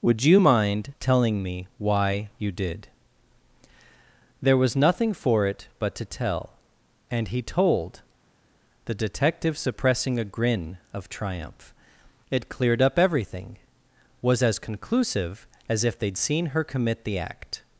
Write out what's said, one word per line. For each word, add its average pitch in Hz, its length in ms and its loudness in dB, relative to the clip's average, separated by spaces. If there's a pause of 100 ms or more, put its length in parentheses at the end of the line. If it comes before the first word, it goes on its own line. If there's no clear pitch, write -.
"Would 117 200 2
you 170 160 8
mind 110 600 2
telling 117 460 2
me 90 240 -6 (100)
why 101 600 0
you 104 140 -2
did?" 92 360 -6 (1500)
There 135 140 6
was 127 180 4
nothing 180 380 2
for 113 340 2
it - 220 -4 (120)
but 104 160 -2
to 110 100 -8
tell, - 540 -6 (500)
and 117 200 -4
he 120 120 -2
told, 117 600 0 (840)
the 113 120 -6
detective 143 600 -2
suppressing 127 640 -2
a 113 60 -2
grin 101 540 -2 (140)
of 98 140 -10
triumph. 90 640 -10 (580)
It 127 200 -4
cleared 120 320 0
up 135 180 2
everything, 104 560 -2 (680)
was 123 220 2
as 113 160 2
conclusive 104 880 -4 (220)
as 110 160 0
if 113 120 0
they'd 101 220 -4
seen 160 300 -2
her 151 180 -2
commit 117 400 -2
the 101 140 -4
act. - 420 -10 (180)